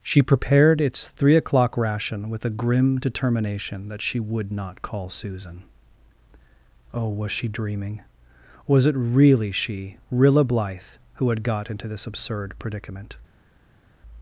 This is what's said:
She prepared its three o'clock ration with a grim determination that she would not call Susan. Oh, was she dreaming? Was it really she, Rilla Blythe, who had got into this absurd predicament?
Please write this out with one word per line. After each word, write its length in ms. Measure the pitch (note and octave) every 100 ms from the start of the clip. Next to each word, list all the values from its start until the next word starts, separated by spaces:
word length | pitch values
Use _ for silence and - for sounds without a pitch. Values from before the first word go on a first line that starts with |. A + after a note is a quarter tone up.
She 200 | - D3
prepared 580 | C3+ C3+ - C#3+ D#3 D#3
its 280 | C#3+ - -
three 260 | - C#3
o'clock 420 | D#3+ - C3+ B2 -
ration 540 | A2 G#2+ - G#2 G#2+
with 120 | A2+
a 60 | A#2
grim 500 | A2 A#2+ B2 C3 C3
determination 920 | C3 - B2+ A#2 G#2 G2+ - F#2+ G2+
that 120 | G#2+
she 200 | - A#2+
would 300 | A2 A2+ G2+
not 300 | G2+ F#2+ F2+
call 280 | - G#2 F#2
Susan. 540 | - G2+ F#2+ F#2 F2 - _ _ _ _ _ _ - _ _ _ _ _
Oh, 160 | A#2+ A2+
was 240 | G#2 G#2
she 160 | - A#2
dreaming? 520 | G#2 G#2+ G#2 G2 G#2 - _ _ _ - -
Was 200 | - C#3
it 100 | C3+ C3+
really 540 | A#2+ B2+ C#3+ C3 G#2+
she, 480 | G2 - G2 F#2+ - _
Rilla 360 | B2 C#3 C#3+
Blythe, 540 | C3 A#2 G2+ F#2 - - _
who 160 | - B2
had 120 | A2+
got 260 | G#2+ G#2+ G#2
into 200 | G#2+ A2
this 180 | G#2+ -
absurd 480 | F#2+ - G#2+ G2 -
predicament? 580 | A2+ G#2 - F#2+ G#2+ - - _ _ _ _ _ _ _ - -